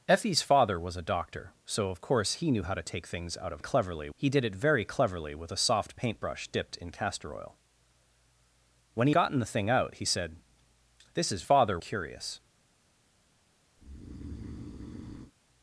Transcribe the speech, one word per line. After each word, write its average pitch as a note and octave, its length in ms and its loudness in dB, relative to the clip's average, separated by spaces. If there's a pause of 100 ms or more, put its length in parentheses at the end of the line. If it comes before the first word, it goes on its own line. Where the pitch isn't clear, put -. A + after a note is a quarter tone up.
Effie's F#3 340 6
father A2 380 6
was F2 180 -4
a F2+ 40 -6
doctor, E2+ 520 -4 (120)
so G2 240 0
of F#2 120 -8
course A2+ 340 2
he E3 160 0
knew G#2+ 120 2
how F2 100 -2
to F2 100 -4
take - 240 -8
things F2 300 -6
out F2 160 -6
of D2+ 100 -12
cleverly F2 600 0
he C#3 120 2
did C3 120 2
it G#2+ 120 -2
very A#2+ 280 2
cleverly F2 520 0
with E2 160 -10
a G2 60 -4
soft - 380 0
paintbrush - 520 -4
dipped - 300 -4
in F2 140 -10
castor E2+ 440 -6
oil. G1+ 200 -12 (1400)
When A#2+ 120 4
he D3 60 6
gotten D3+ 280 4
the A2 80 2
thing G#2+ 240 0
out, A2+ 240 2
he - 100 -8
said: E2 320 -2 (760)
"This E3+ 180 -2
is F#2 100 -4
father A2+ 380 6
curious." D#2+ 640 -8 (3250)